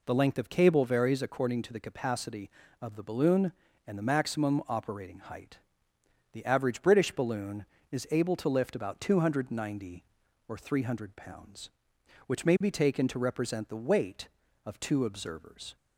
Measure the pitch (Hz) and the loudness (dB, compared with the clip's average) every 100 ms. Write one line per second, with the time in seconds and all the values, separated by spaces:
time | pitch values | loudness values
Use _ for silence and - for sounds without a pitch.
0 | - 123 139 131 120 - 180 156 123 123 | 0 2 2 0 -4 6 6 6 2 2
1 | 123 135 127 - 123 120 113 113 110 - | 2 2 -2 -2 -2 -2 -4 -10 -10 -6
2 | 135 123 - 110 98 - - _ 117 107 | -4 -4 -6 -10 -12 -18 -20 _ -12 -10
3 | 101 113 156 190 190 - _ _ - 101 | -6 2 4 4 2 -4 _ _ -12 -4
4 | 110 147 151 - 143 143 - 113 - 101 | 0 0 0 0 2 0 0 -4 -4 -8
5 | 92 92 - 82 98 - _ _ _ _ | -10 -16 -14 -16 -16 -20 _ _ _ _
6 | _ _ _ 113 113 131 131 113 175 202 | _ _ _ -8 0 2 2 2 6 6
7 | 175 - 120 107 101 104 101 _ _ 131 | 6 -2 -2 -2 -6 -8 -12 _ _ -8
8 | - 156 170 175 156 131 123 117 101 95 | -2 0 0 0 0 0 -2 -6 -8 -6
9 | - 196 160 143 127 113 107 104 92 87 | 2 4 4 0 -4 -6 -6 -8 -10 -14
10 | _ _ _ _ - 107 - 143 120 113 | _ _ _ _ -12 -12 -4 -2 -2 -4
11 | 104 - - 80 78 98 - _ _ _ | -8 -14 -18 -16 -18 -20 -20 _ _ _
12 | _ - - 131 165 180 202 - 147 131 | _ -20 -6 0 4 4 4 2 2 4
13 | 131 127 123 - 120 113 107 110 123 202 | 0 0 -2 -2 -4 -4 -8 -8 0 0
14 | 98 - - _ _ _ - - - 143 | 0 -10 -18 _ _ _ -14 -10 -2 0
15 | 117 98 - 80 - - - - _ | 0 -4 -10 -12 -14 -16 -16 -16 _